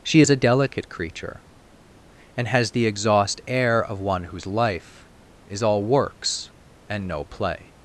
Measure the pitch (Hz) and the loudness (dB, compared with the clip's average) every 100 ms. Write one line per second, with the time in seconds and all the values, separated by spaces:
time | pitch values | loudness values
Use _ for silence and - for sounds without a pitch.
0 | - 160 139 139 123 127 139 - - - | 4 6 6 4 4 2 0 -4 -10 -10
1 | 82 - - - - - - - - - | -10 -10 -14 -14 -20 -20 -20 -20 -20 -20
2 | - - - - 117 127 113 123 113 104 | -20 -20 -12 -8 0 0 0 2 0 2
3 | 110 104 101 - - 127 123 117 - 98 | 2 4 2 -4 -4 -2 2 2 0 -4
4 | 98 92 85 87 95 104 117 85 - - | -2 -2 -4 -10 -6 -2 0 -2 -10 -20
5 | - - - - - 101 110 104 104 139 | -20 -20 -20 -20 -14 -2 0 0 2 0
6 | 104 - - - - - - - - 104 | 0 -6 -6 -6 -12 -20 -20 -20 -10 -8
7 | 95 76 73 - 98 78 - - | -6 -6 -8 -4 -4 -4 -12 -20